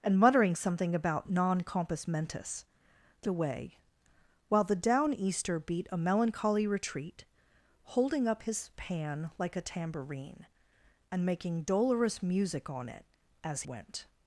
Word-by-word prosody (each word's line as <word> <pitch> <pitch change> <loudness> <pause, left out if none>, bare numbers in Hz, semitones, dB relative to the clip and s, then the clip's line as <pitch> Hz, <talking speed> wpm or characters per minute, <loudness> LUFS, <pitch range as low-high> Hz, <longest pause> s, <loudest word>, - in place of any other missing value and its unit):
and 195 -2 +5
muttering 235 -6 +8
something 175 0 0
about 170 +2 -1
non 185 0 +3
compos 170 -2 -3
mentis, 160 -1 -4 0.6
the - - -2
Away; 165 -8 -3 0.7
while 210 0 +6
the 205 - +2
Down 255 - +4
Easter 190 -5 -1
beat 170 +3 -4
a 185 - -2
melancholy 210 +3 +3
retreat, 185 -6 -4 0.6
holding 260 +1 +2
up 225 -1 0
his 225 -1 -3
pan 155 -2 -5
like 180 0 -3
a 180 - -2
tambourine, 150 -6 -8 0.7
and 180 -1 0
making 175 -2 -2
dolorous 230 - +2
music 180 -6 -1
on 125 -2 -7
it - - -14 0.4
as - - -3
went. - - -10
180 Hz, 135 wpm, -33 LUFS, 165-210 Hz, 0.7 s, muttering